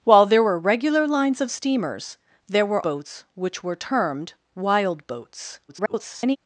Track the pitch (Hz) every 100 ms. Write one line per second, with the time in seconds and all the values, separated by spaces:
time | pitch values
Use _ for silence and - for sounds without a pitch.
0 | - 208 202 220 220 175 180 233 294 302
1 | 302 294 277 262 254 - 269 262 160 101
2 | - - _ _ - 208 208 208 165 143
3 | 147 - _ - 180 - 180 175 - 262
4 | 170 139 165 - _ 185 190 202 196 160
5 | - 120 110 - - - _ 143 208 220
6 | - - 247 269